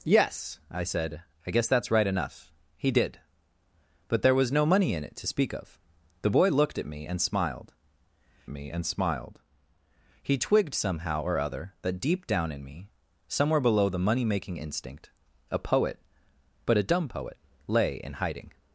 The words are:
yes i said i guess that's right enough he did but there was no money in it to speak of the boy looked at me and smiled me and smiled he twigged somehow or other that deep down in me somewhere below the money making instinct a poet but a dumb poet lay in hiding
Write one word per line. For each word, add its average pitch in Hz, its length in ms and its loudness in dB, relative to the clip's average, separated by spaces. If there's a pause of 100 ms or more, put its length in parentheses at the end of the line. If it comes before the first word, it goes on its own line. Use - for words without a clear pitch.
yes - 540 2 (140)
i 90 120 -4
said 80 380 -4 (240)
i 92 60 -4
guess 113 160 2
that's 123 240 0
right 110 160 4
enough 95 440 -4 (240)
he - 140 0
did 95 300 0 (880)
but 113 160 0
there 131 100 6
was 131 180 4
no 151 140 4
money 165 300 4
in 78 80 -4
it - 140 -12
to - 100 -8
speak - 260 0
of - 240 -10 (460)
the 107 60 4
boy 151 200 4
looked 147 300 2
at - 80 -4
me 76 180 -8
and 87 160 -2
smiled 85 540 -2 (760)
me 71 180 -8
and 85 160 -4
smiled 82 560 -4 (800)
he 139 160 0
twigged 196 360 2
somehow 82 500 -2
or 85 160 0
other 73 420 -6
that 92 200 -4
deep 180 260 -2
down 85 240 0
in 69 100 -8
me 73 280 -14 (400)
somewhere 151 320 0
below 107 260 4
the 92 100 -2
money 113 280 2
making 101 320 -2
instinct 71 540 -10 (380)
a 85 120 -4
poet 120 400 -2 (680)
but 110 120 4
a 104 40 2
dumb 165 240 0
poet 64 320 -8 (300)
lay 101 340 0
in 69 120 -10
hiding - 380 -6 (220)